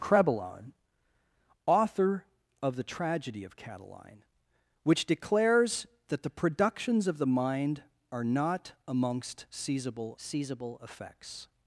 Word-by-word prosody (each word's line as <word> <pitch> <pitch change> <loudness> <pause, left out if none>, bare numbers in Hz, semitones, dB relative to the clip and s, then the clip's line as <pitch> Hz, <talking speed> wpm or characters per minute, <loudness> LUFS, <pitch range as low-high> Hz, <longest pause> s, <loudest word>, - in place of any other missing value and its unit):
Crebillon, 145 - +3 0.9
author 195 -3 +4 0.4
of 135 -2 -1
the 130 - -4
tragedy 140 - -4
of 95 - -17
Catiline, 105 +1 -17 0.6
which 160 +2 +5
declares 220 +7 +4 0.2
that 145 - -3
the 150 - -3
productions 205 - +1
of 180 -4 0
the 145 -2 0
mind 135 +3 +1 0.3
are 120 -1 -4
not 150 +9 0
amongst 125 -1 -2
seizable 125 -5 -5
seizable 135 -5 -6
effects." - - -13
145 Hz, 110 wpm, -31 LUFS, 125-185 Hz, 0.9 s, which